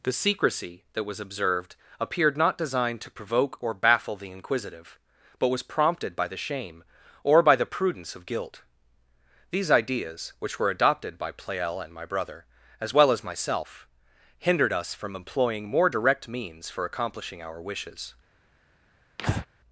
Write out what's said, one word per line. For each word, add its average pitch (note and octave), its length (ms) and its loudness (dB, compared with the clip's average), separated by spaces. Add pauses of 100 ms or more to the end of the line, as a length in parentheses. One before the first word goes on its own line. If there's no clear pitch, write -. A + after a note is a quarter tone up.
The B2+ 80 -2
secrecy A2+ 720 -2 (100)
that A2 100 -4
was G2+ 160 -6
observed F#2+ 560 -2 (240)
appeared D3+ 360 0
not D#3+ 220 2
designed B2 440 -2
to - 100 -14
provoke A#2+ 500 0
or A2+ 140 -2
baffle A2+ 400 4
the F#2+ 160 -12
inquisitive, F#2+ 680 -6 (400)
but B2+ 120 2
was B2+ 140 0
prompted D3+ 520 0
by F2+ 120 0
the F#2 100 -8
shame, F#2+ 460 -8 (400)
or D#3 200 8
by D3 120 10
the A#2+ 120 0
prudence C#3 480 -4
of F2+ 100 -14
guilt. - 380 -6 (880)
These F#3 180 -4
ideas, A#2 720 0
which - 180 -6
were G2+ 140 2
adopted F#2+ 480 0
by E2 120 -4
Pleyel F2+ 520 -6
and D#2+ 100 -14
my E2 120 -12
brother, E2+ 400 -4 (340)
as A2 160 -6
well C#3+ 180 8
as A2+ 120 -2
myself, F2+ 600 -6 (520)
hindered D3+ 340 2
us F2+ 220 -4
from G2+ 220 -8
employing G#2+ 520 -2
more E3 220 2
direct B2+ 400 2
means G2 420 -10
for F#2 160 -4
accomplishing G2+ 560 -6
our E2 180 -10
wishes. - 540 -10 (1600)